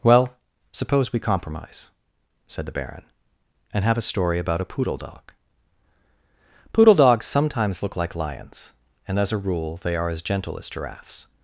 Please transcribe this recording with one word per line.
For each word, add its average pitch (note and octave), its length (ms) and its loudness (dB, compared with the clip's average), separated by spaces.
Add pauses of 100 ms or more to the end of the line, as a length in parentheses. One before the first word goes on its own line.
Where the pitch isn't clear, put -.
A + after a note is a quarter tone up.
"Well, B2 320 6 (360)
suppose - 400 0
we A#2+ 80 -2
compromise," D#2 720 -4 (560)
said - 180 -6
the - 60 -10
Baron, - 340 -10 (680)
"and G2+ 120 0
have A2+ 140 2
a A2+ 40 -2
story F2 360 0
about F2 240 -2
a F#2 40 -4
poodle G2 320 -4
dog. - 340 -16 (1400)
Poodle A3 220 8
dogs B2+ 320 6
sometimes B2+ 560 0
look G2 140 -6
like F2 180 -2
lions, D2 600 -8 (340)
and F#2+ 100 -2
as G2+ 140 2
a G#2+ 60 -2
rule E2+ 400 -4
they E2+ 180 -4
are E2+ 140 -2
as E2 120 -6
gentle F2+ 360 -4
as - 120 -8
giraffes." - 580 -10 (160)